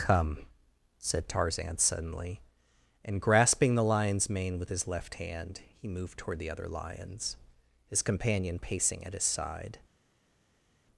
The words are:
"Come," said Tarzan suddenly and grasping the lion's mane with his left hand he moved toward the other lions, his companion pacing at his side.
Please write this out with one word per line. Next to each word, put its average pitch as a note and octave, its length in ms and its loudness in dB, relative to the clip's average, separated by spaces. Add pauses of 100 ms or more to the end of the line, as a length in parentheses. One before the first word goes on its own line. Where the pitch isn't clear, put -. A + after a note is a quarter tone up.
"Come," D#2+ 460 2 (500)
said - 320 -2
Tarzan E2+ 480 -2
suddenly E2+ 640 0 (640)
and G2+ 160 -2
grasping A#2+ 540 6
the A#2 80 4
lion's G#2 480 2
mane F#2 260 -2
with F2 140 -4
his F2+ 180 -4
left F2 280 -4
hand E2+ 440 -8 (180)
he G#2+ 120 -8
moved F2+ 260 -6
toward E2+ 240 -6
the D#2+ 100 -6
other E2+ 200 -6
lions, F#2 680 -8 (540)
his G2+ 120 0
companion F#2 580 0
pacing - 460 -2
at F2+ 100 -8
his F#2 100 -2
side. D#2+ 560 -4 (1160)